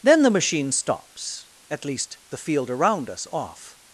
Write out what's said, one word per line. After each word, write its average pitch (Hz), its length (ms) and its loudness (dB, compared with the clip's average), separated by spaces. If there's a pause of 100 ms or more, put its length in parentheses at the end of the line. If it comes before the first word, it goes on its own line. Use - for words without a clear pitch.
Then 294 200 8
the 262 80 6
machine 151 400 0
stops - 760 -6 (240)
at 147 140 -8
least, 135 320 -6 (140)
the 131 60 -10
field 139 300 -2
around 139 440 0
us - 200 -12
off. 117 480 -8 (140)